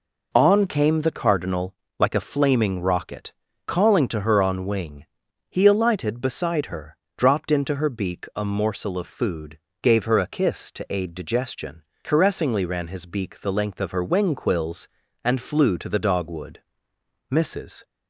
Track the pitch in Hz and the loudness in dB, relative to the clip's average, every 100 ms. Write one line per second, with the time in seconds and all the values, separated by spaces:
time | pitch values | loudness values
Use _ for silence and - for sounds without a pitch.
0 | _ _ _ 120 147 202 196 147 147 160 | _ _ _ 4 6 4 2 2 2 2
1 | 156 - 120 98 92 92 92 _ _ _ | 0 0 0 2 0 -2 -4 _ _ _
2 | 104 107 - 143 143 127 107 92 90 90 | 0 0 -2 0 2 2 2 0 0 0
3 | - - - _ _ _ - 175 214 196 | -2 -14 -16 _ _ _ -4 2 4 4
4 | 127 110 101 104 95 92 92 101 82 73 | 2 0 2 4 2 0 -4 -4 -6 -12
5 | - _ _ _ _ 180 202 202 226 214 | -20 _ _ _ _ 4 4 4 0 0
6 | 107 117 127 - 170 170 - 85 76 _ | -4 -2 -4 -2 -2 -2 -4 -10 -10 _
7 | _ - 127 147 - 147 139 143 151 120 | _ 2 2 2 0 0 0 -2 -4 -2
8 | 95 87 - - 104 101 107 104 104 90 | -4 -4 -10 -6 -2 0 0 -2 -4 -4
9 | 85 - 113 80 78 76 _ _ 123 113 | -6 -4 -2 -2 -10 -16 _ _ 2 2
10 | 113 110 90 - 180 - - - - 101 | 4 0 0 -2 -2 -2 -10 -10 -6 -4
11 | 90 85 82 117 127 - 71 76 _ _ | -4 -6 -2 -2 -2 -8 -10 -12 _ _
12 | - 151 190 - 151 107 87 90 82 95 | 0 2 2 2 0 0 0 -2 -4 -8
13 | 85 98 92 - 101 98 104 - 95 92 | -6 -4 -6 -6 -4 -2 -2 -4 -4 -2
14 | 90 185 202 139 - 90 80 82 - _ | 0 0 0 0 0 0 0 -6 -10 _
15 | _ _ 123 127 - 151 131 85 90 98 | _ _ -2 -2 -2 2 2 2 -2 -2
16 | 101 90 80 80 71 76 _ _ _ _ | 0 0 -2 -10 -10 -16 _ _ _ _
17 | _ _ _ 147 165 - 71 - _ _ | _ _ _ -2 0 -4 -8 -10 _ _